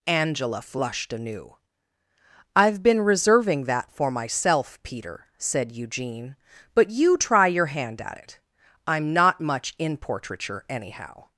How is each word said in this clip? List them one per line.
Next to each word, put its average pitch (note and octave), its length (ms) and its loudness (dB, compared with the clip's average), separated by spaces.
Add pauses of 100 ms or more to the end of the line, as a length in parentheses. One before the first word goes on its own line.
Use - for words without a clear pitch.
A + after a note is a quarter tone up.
Angela D3+ 540 -2
flushed - 540 -6
anew. A2+ 440 -10 (960)
"I've G3+ 280 4
been A3+ 180 6
reserving G#3 640 2
that B2 260 -4
for C#3 200 -2
myself, B2+ 720 -2
Peter," G#2 440 -14 (100)
said B2 340 -2
Eugene, A#2 680 -10 (380)
"but G#3+ 160 4
you E4 260 4
try G3 300 4
your F3 200 2
hand A#2+ 340 -6
at G#2 160 -10
it. - 240 -20 (460)
I'm D#3 260 0
not F3 280 4
much D3 360 -4
in D#3 200 -2
portraiture G2+ 720 -8
anyhow." G2+ 580 -12 (100)